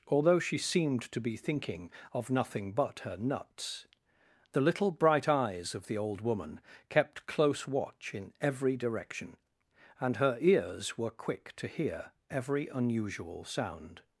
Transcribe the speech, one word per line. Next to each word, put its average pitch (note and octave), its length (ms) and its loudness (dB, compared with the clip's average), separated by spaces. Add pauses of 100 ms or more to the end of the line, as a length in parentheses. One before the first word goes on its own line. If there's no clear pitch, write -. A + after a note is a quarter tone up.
Although D#3 320 6
she D#3 180 -2
seemed C#3+ 540 2
to A#2+ 100 -4
be A2+ 160 -2
thinking G2+ 540 -4 (220)
of A#2+ 160 -4
nothing A#2 440 0
but B2+ 260 0
her F#2 180 -8
nuts, - 720 -6 (640)
the C#3+ 100 2
little E3+ 300 4
bright D#3 380 4
eyes G#2+ 440 0
of - 140 -8
the A2 100 -2
old G#2 240 -4
woman G2+ 380 -2 (300)
kept - 360 2
close - 420 2
watch - 460 -4
in G2 280 -10
every C3+ 340 0
direction, A2 600 -6 (640)
and B2+ 180 0
her C3+ 240 4
ears C3 560 4
were A2+ 140 -2
quick - 440 -8
to - 120 -8
hear G2 440 -4 (180)
every C#3 380 -2
unusual G2+ 760 -2
sound. E2+ 580 -6 (180)